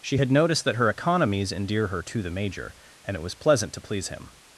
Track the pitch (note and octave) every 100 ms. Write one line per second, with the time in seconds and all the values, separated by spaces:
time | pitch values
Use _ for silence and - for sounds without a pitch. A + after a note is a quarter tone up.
0 | - C3 B2 C#3 E3 D#3+ C3 A2+ A2+ -
1 | F3 F3+ B2+ G2 F#2+ - G2 G#2+ G#2 F2+
2 | - A#2 F2+ F2+ G#2 D#2+ A1 - - -
3 | - F#2+ F2 - D#3 C3+ G2 - - G2+
4 | F2+ C#2 - - -